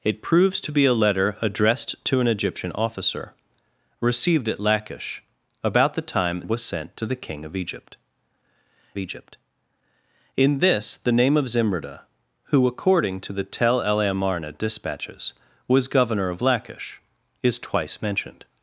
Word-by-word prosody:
It 110 Hz, 0 st, -1 dB
proves 185 Hz, +3 st, +4 dB
to -, -, -5 dB
be 145 Hz, -1 st, +4 dB
a 125 Hz, -2 st, +5 dB
letter 105 Hz, -2 st, +2 dB
addressed 110 Hz, +3 st, +1 dB
to 130 Hz, -2 st, +3 dB
an 125 Hz, -, +2 dB
Egyptian 110 Hz, -3 st, -1 dB
officer, 115 Hz, +1 st, -2 dB, 0.7 s
received 120 Hz, +2 st, +2 dB
at -, -, -3 dB
Lachish 105 Hz, +1 st, -2 dB, 0.4 s
about -, -, +3 dB
the -, -, -3 dB
time 90 Hz, -1 st, -1 dB
Was 115 Hz, +1 st, -2 dB
sent -, -, -3 dB
to 110 Hz, -, -2 dB
the 130 Hz, -, -2 dB
king 80 Hz, -10 st, -9 dB
of 75 Hz, -, -11 dB
Egypt 90 Hz, -3 st, -7 dB, 1.0 s
Egypt. 95 Hz, -2 st, -8 dB, 1.0 s
In 135 Hz, +1 st, +4 dB
this 135 Hz, -, +3 dB
the 120 Hz, -, 0 dB
name 130 Hz, +5 st, +5 dB
of 140 Hz, -3 st, 0 dB
Zimrida, 100 Hz, -12 st, -1 dB, 0.5 s
who, 130 Hz, -4 st, +4 dB
according 125 Hz, -, +1 dB
to -, -, -6 dB
the 100 Hz, 0 st, -3 dB
Tel 120 Hz, +1 st, +2 dB
el 105 Hz, -1 st, +1 dB
Amarna 95 Hz, -6 st, -1 dB
dispatches 110 Hz, +7 st, -4 dB, 0.3 s
was 130 Hz, 0 st, +3 dB
governor 115 Hz, -8 st, +2 dB
of 90 Hz, +3 st, -5 dB
Lachish, 125 Hz, -3 st, -1 dB, 0.4 s
is 125 Hz, -1 st, +2 dB
twice 85 Hz, -10 st, -3 dB
mentioned. 105 Hz, -2 st, -4 dB
110 Hz, 150 wpm, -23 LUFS, 100-125 Hz, 1.0 s, a